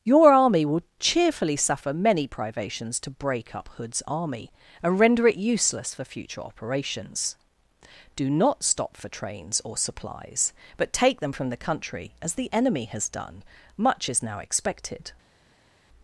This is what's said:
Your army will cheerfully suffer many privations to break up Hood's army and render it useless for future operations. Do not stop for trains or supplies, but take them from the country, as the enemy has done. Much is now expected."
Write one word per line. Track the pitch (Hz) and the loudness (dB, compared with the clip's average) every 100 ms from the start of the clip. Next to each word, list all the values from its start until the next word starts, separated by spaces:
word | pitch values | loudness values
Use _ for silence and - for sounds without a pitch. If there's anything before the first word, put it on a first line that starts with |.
Your | - 285 311 | 6 8 10
army | 269 262 175 | 8 6 4
will | 151 160 - _ | 4 0 -2 _
cheerfully | - 330 349 - 170 | 0 4 2 2 -2
suffer | 143 - 139 143 | 0 0 -2 -2
many | 151 214 180 | 0 2 2
privations | 135 - 110 120 98 - 113 120 | 0 -6 -6 -6 -6 -6 -6 -6
to | - | -8
break | 135 139 123 - | -6 -4 -4 -6
up | 104 - - | -12 -12 -12
Hood's | 117 - - | -8 -8 -4
army | 151 170 117 107 _ - - | -4 -4 -6 -12 _ -20 -4
and | 170 190 | 0 4
render | 233 233 233 | 6 6 4
it | |
useless | - 214 233 - 110 - | 4 0 2 0 -2 -10
for | - | -10
future | 131 123 - - | -10 -10 -12 -12
operations. | - - 110 139 139 - 101 - - - _ _ _ _ - - - | -12 -10 -4 -4 -4 -8 -8 -6 -6 -8 _ _ _ _ -20 -20 -18
Do | - 135 | -4 0
not | 147 202 - | 4 4 2
stop | - - - - | -2 -2 -4 -8
for | 104 | -14
trains | - 104 92 82 - | -10 -10 -10 -4 -4
or | - 110 | -4 -6
supplies, | - - - - - - - - - | -6 -6 -12 -12 -10 -2 -2 -4 -20
but | - - | -6 -4
take | - 254 247 | 2 2 2
them | 147 | -6
from | - 131 | -4 -4
the | 123 | -4
country, | - - - 95 90 _ | -4 -4 -6 -12 -14 _
as | 165 | -8
the | - 254 | -6 -2
enemy | 214 254 156 | 0 2 0
has | 113 110 - | -4 -6 -6
done. | 101 - 95 - - - - | -8 -10 -16 -20 -20 -20 -2
Much | 240 - - | -2 0 -4
is | 123 | -4
now | 113 101 | -6 -8
expected." | - - 208 - - - - - _ _ _ _ _ _ _ _ | -4 -4 -2 -6 -12 -14 -14 -20 _ _ _ _ _ _ _ _